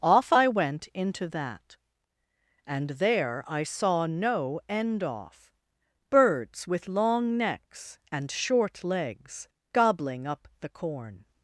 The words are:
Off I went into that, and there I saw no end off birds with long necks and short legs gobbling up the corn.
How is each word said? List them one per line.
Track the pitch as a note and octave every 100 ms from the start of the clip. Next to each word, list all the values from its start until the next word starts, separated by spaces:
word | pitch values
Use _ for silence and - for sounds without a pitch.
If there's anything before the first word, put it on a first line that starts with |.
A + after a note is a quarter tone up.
Off | D#3+ G#3+ -
I | B3+ C4
went | G#3+ D3 D3+ -
into | F#3+ F#3+ - E3+
that, | D#3+ C3+ G2 _ - _ _ _ _ _ _ _ _
and | - C#3 C#3+
there | C#3 G3 A3+ C3 B2 -
I | D3+
saw | D3+ - G3+ E3+ E3
no | E3 A3 A3 C3 D#3 -
end | G#3 A3+ G#3+
off | E3+ A2 F#2 _ _ _ _ _ _ _ _
birds | C#4 B3 C#3 A2+ - -
with | F3 -
long | F#3+ A3+ A#3 A#3+ A#3
necks | A3 - _ - - - _
and | D3 C#3
short | - - B3 G#3 -
legs | F3+ F#3 C#3 G2+ - - - _ _
gobbling | B3 A3+ F3 C#3 B2+ C3+
up | D3 - _
the | D3
corn. | - E3 C#3+ A2 G2 G#2 _